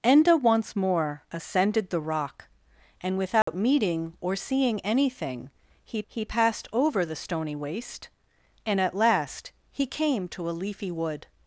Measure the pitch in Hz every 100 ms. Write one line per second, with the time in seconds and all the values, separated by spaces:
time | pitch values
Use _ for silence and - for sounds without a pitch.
0 | 233 285 339 330 247 226 214 202 190 175
1 | 151 147 _ 165 - 185 202 214 185 170
2 | 151 156 143 - - _ _ _ _ _
3 | 185 190 190 226 214 185 226 285 196 165
4 | 165 - 180 196 - 269 254 214 202 240
5 | 277 - 143 123 139 _ _ _ _ 214
6 | 208 233 214 233 226 220 - 226 302 226
7 | 165 156 - 165 156 147 147 185 - -
8 | - _ _ _ _ _ - 196 185 190
9 | 226 185 143 - - _ _ - 269 -
10 | 311 240 180 - 170 170 196 196 190 165
11 | 160 151 - _